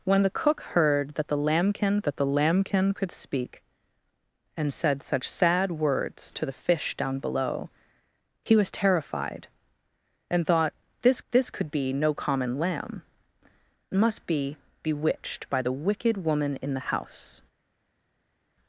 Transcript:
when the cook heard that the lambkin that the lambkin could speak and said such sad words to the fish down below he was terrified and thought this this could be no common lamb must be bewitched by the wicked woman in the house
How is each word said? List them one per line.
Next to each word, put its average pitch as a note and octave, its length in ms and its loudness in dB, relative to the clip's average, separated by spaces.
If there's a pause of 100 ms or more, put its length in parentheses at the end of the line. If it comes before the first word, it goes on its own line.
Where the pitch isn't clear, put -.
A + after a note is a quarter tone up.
when G3 200 4
the F#3+ 80 2
cook - 300 2 (120)
heard D3 400 2
that D#3 140 -4
the D3 100 0
lambkin F#3+ 640 2
that - 140 -2
the C#3 100 0
lambkin F#3 680 2
could - 180 -4
speak - 520 -6 (960)
and D3 160 -2
said C#3+ 280 0
such C3 240 -2
sad F3+ 440 2
words D3+ 640 -2
to - 120 -4
the C3+ 140 -6
fish - 380 -2
down C3+ 220 -4
below C3 520 -4 (760)
he A3+ 100 4
was G#3 160 2
terrified - 760 -2 (840)
and F3 160 0
thought D#3+ 300 2 (260)
this B3 300 4
this B3+ 220 2
could D3+ 200 -6
be C3+ 220 0
no D3 220 2
common C3 420 -2
lamb E3 460 -4 (920)
must G#3 320 0
be C#3+ 320 -2 (240)
bewitched - 680 -2
by C3 140 0
the B2+ 100 0
wicked F#3+ 540 0
woman D3 320 0
in C#3+ 160 -4
the C3 160 -6
house - 520 -8 (1300)